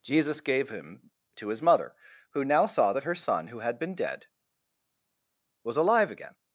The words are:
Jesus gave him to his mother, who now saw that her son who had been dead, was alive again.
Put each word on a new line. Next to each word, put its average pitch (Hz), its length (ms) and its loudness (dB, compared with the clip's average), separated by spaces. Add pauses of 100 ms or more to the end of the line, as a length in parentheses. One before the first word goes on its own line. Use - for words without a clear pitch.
Jesus 147 380 0
gave 135 280 0
him 95 420 -14 (240)
to 104 140 -6
his 113 120 -4
mother, 165 340 4 (380)
who 139 120 -2
now 151 200 4
saw 110 280 2
that 131 120 -2
her 170 100 -4
son 87 340 -2
who 110 140 -12
had 120 200 -4
been 175 140 -4
dead, 71 320 -6 (1400)
was 117 140 -4
alive 196 340 2
again. - 240 -14 (200)